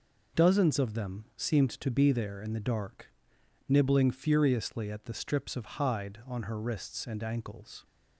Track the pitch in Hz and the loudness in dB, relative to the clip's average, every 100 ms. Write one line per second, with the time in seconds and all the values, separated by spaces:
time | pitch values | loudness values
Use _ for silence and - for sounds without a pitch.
0 | _ _ _ - 170 190 175 143 123 110 | _ _ _ 4 4 6 4 2 -2 -2
1 | 98 98 - - - 151 135 - 139 123 | -6 -8 -12 -10 0 2 2 0 -2 2
2 | 143 120 101 101 110 110 104 113 98 - | 2 2 -2 -6 -6 -4 -2 -2 -4 -10
3 | - _ _ _ _ _ - 139 135 139 | -20 _ _ _ _ _ 2 4 6 4
4 | 131 - 151 151 147 123 - - 107 104 | 4 2 0 4 4 2 -2 -6 -6 -8
5 | - 110 - 147 - 127 110 - 139 110 | -8 -10 -2 -4 -2 -10 -10 -4 -2 -2
6 | 101 98 127 120 104 110 113 113 - - | -6 -10 -8 -6 -4 -4 -4 -6 -8 -12
7 | - 107 113 117 113 110 - - _ _ | -8 -6 -4 -4 -6 -14 -16 -20 _ _
8 | _ | _